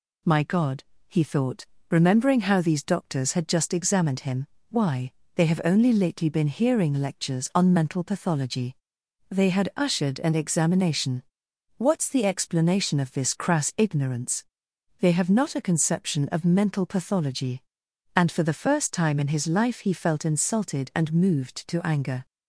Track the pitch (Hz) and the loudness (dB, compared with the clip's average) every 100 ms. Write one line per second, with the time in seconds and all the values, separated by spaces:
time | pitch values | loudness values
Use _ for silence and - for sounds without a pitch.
0 | _ _ - 151 147 180 147 135 _ - | _ _ 0 2 2 -2 -2 -4 _ -20
1 | _ 185 151 151 131 - - - _ 170 | _ -2 0 0 -2 -6 -16 -20 _ 4
2 | 175 220 269 269 190 196 170 151 - 175 | 6 6 4 2 2 2 2 -2 0 -4
3 | _ 135 131 180 160 175 - 180 - 196 | _ -4 -2 -2 -2 -2 -2 -4 0 0
4 | 160 131 135 127 143 - _ 233 196 127 | 0 -2 -4 -6 -6 -16 _ -2 0 -2
5 | 127 _ _ - 160 165 165 196 247 220 | -6 _ _ 0 2 2 2 4 4 4
6 | 175 - 160 156 151 139 233 240 160 139 | 0 0 -2 0 -2 0 0 2 0 0
7 | 139 - - 131 - 180 185 175 156 180 | -4 -6 -6 -6 -2 2 4 4 2 -2
8 | 165 196 - 151 131 131 123 - _ _ | -6 -4 -2 -2 -2 -4 -6 -10 _ _
9 | _ _ _ 190 190 180 190 - 285 - | _ _ _ 0 2 2 -2 -2 -4 -2
10 | 143 135 165 160 147 170 160 185 180 143 | -4 -2 -2 -2 -2 0 2 2 0 -2
11 | 135 127 _ _ _ _ _ _ 240 330 | -4 -6 _ _ _ _ _ _ 0 0
12 | - 262 202 - - 165 165 196 - 147 | -2 0 0 -2 -2 0 2 2 0 -2
13 | 135 139 127 - - 165 143 - 214 147 | -2 -4 -4 -4 0 0 0 0 0 0
14 | 131 120 127 - - _ _ _ _ _ | -2 -4 -6 -8 -10 _ _ _ _ _
15 | 180 175 180 208 294 294 - 165 - 170 | 2 2 2 2 2 -4 -2 0 0 -2
16 | - 147 143 160 170 180 208 196 180 196 | -4 -2 -2 0 2 2 2 -2 -2 -4
17 | - 196 143 127 131 127 _ _ _ _ | -2 -2 -2 -4 -6 -6 _ _ _ _
18 | _ - 170 - 160 151 269 294 - - | _ 2 2 2 -2 0 0 0 -2 -2
19 | 160 147 143 151 160 175 240 226 202 170 | 0 0 0 -2 0 0 0 -2 -4 -2
20 | 175 151 165 151 - 226 196 139 131 - | -2 0 -2 -2 -2 -2 -2 -6 -4 -2
21 | 156 165 190 147 131 - - 170 170 151 | 0 2 2 0 -4 -12 -6 -6 -2 -2
22 | 135 127 - _ | -4 -8 -10 _